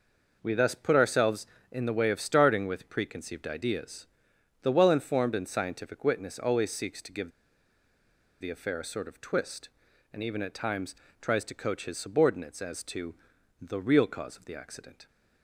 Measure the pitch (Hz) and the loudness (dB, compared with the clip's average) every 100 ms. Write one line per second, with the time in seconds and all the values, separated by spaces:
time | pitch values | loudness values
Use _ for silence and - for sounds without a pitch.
0 | _ _ _ _ 113 110 123 - - 147 | _ _ _ _ -2 2 2 0 4 6
1 | 120 - 110 107 - _ _ 127 120 110 | 6 6 2 2 -10 _ _ -4 -2 2
2 | 113 101 - 151 143 107 98 90 - - | 2 2 2 6 6 6 -2 -4 -4 -4
3 | 104 - - 85 - 78 120 92 - - | -4 -6 -10 -10 -8 -4 -2 -4 -6 -16
4 | - _ _ _ _ _ 131 139 185 151 | -20 _ _ _ _ _ 0 6 6 6
5 | - 135 123 110 92 117 92 87 - 87 | 2 0 0 -2 -4 -4 -4 -6 -12 -2
6 | 143 107 92 - 123 120 104 - 101 - | -2 -2 -8 -6 0 0 0 -4 -8 -10
7 | - 95 87 _ _ _ _ _ _ _ | -12 -10 -10 _ _ _ _ _ _ _
8 | _ _ _ _ 90 82 104 85 80 110 | _ _ _ _ -10 -6 -6 -6 -6 -8
9 | 82 - - 190 - - - _ _ _ | -8 -12 -2 -2 -2 -12 -18 _ _ _
10 | _ 107 113 107 98 - 113 101 92 - | _ -8 -4 -4 -6 -4 -4 -2 -6 -10
11 | _ _ - 110 - - 113 95 - 82 | _ _ 0 0 0 -6 -6 -4 -8 -10
12 | 98 117 151 90 76 - 92 80 - 95 | -2 4 4 4 -12 -10 -10 -10 -10 -8
13 | 85 - _ _ _ _ 87 101 98 147 | -8 -12 _ _ _ _ -8 -6 4 4
14 | 110 - 65 - - 76 - - - - | 4 -4 -10 -12 -14 -14 -14 -18 -18 -20
15 | - _ _ _ | -20 _ _ _